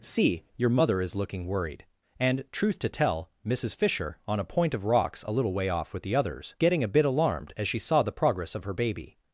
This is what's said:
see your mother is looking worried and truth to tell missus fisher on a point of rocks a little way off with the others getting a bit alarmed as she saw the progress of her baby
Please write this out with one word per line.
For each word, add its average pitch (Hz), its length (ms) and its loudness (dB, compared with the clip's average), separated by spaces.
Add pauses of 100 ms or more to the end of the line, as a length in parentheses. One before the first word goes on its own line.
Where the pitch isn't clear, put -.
see 120 440 2 (100)
your 117 140 2
mother 123 280 4
is 92 140 -2
looking 95 320 -4
worried 90 400 -4 (340)
and 131 320 0
truth - 280 0
to - 100 -2
tell 85 400 -2 (140)
missus 113 320 -2
fisher - 420 -2 (100)
on 104 120 0
a 98 60 -2
point 165 280 0
of 104 100 -6
rocks 107 440 2
a 110 40 -4
little 110 220 0
way 95 160 0
off 85 240 -2
with 92 80 -6
the 98 140 -4
others 85 420 -4
getting 165 260 2
a 101 120 -2
bit 147 100 6
alarmed 131 500 0
as 104 100 -4
she 113 140 -2
saw 151 220 4
the 104 100 0
progress 92 420 0
of 95 120 -6
her 98 80 -4
baby 101 420 -4 (180)